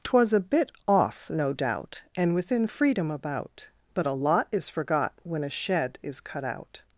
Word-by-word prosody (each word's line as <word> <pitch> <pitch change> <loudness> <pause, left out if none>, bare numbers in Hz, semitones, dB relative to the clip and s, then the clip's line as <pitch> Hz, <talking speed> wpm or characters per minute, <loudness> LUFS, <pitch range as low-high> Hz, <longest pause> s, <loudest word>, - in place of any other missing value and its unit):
'Twas 240 -4 +5
a 210 - +7
bit 285 - +1 0.2
off, 195 -2 +3
no 145 -3 0
doubt 130 -6 -3 0.2
And 175 -1 +3
within 220 +6 +1
Freedom 220 - +1
about 145 -2 -6 0.3
But - - 0
a 140 - +1
lot 145 +6 +3
is 205 - -1
forgot 155 -2 0
when 160 -3 -3
a 140 - -3
shed 160 -3 -1
is 140 -2 -8
cut - - -8
out. - - -8
170 Hz, 180 wpm, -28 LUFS, 145-205 Hz, 0.3 s, a